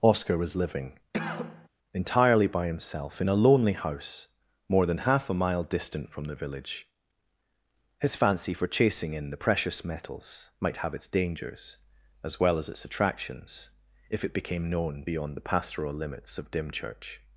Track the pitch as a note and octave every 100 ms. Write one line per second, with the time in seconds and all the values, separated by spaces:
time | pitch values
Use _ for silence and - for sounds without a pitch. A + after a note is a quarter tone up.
0 | A2+ G#2 - F2 F2 F#2 F2 D2+ C2+ -
1 | _ - - - - - - _ _ F#2
2 | F2 B2 B2 A2+ G2 F2+ E2+ E2 - D#2
3 | C#2+ - F#2+ G2+ B2 C3+ A2 F#2+ E2 C#2+
4 | - - - _ _ _ _ F#2+ F2 E2
5 | B2+ C3+ - F2+ F#2 F2+ E2+ F2 - D#2
6 | C#2 - D2 D2 C#2+ C#2 C#2 - - _
7 | _ _ _ _ _ _ _ _ _ _
8 | C#3+ - A2 F#2 - F2+ F2 - A2+ -
9 | D#2+ D#2 D2 C#2+ - G2+ - - F2 D#2+
10 | - - - - - _ F2+ - D#2+ C#2+
11 | - F#2+ F2+ E2 B1 B1+ - - _ _
12 | _ _ D#2 - F2+ E2 D2+ - - -
13 | G2+ - - C2 - - - _ _ _
14 | _ G#2+ G2 G2 - F2 E2+ E2+ E2 D2
15 | D#2 D#2+ D2 C#2+ - F2+ - - D2+ D2
16 | D2+ C2 - - C#2+ E2 D#2 - A1+ -
17 | - - _